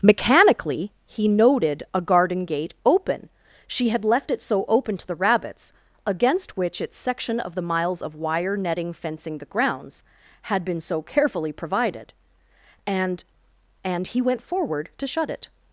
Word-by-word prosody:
Mechanically 210 - +6
he 215 -1 -1
noted 215 - +4
a 185 - +1
garden 180 0 +3
gate 155 -1 -4
open 380 +1 +2 0.4
she 245 -2 +1
had 230 0 -1
left 235 +5 +2
it - - -1
so 200 -3 +2
open 220 -3 +2
to - - -11
the 175 - -4
rabbits 205 +6 +1 0.3
against 245 - +1
which 180 -2 -2
its - - -1
section 245 -2 -1
of 175 -6 -7
the 180 - -3
miles 170 +1 -1
of 155 - -8
wire 165 +5 -1
netting 170 -3 -3
fencing 155 -2 -7
the 145 - -13
grounds 245 - -2 0.4
had 195 -4 -1
been 175 -2 -3
so 160 -1 -1
carefully 170 - 0
provided, - - -3 0.7
and 185 -2 -2 0.6
and 180 0 -2
he 250 - -1
went 255 -2 +1
forward 245 - -3
to 275 - -5
shut 320 +3 -1
it. - - -8
190 Hz, 160 wpm, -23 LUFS, 170-235 Hz, 0.7 s, Mechanically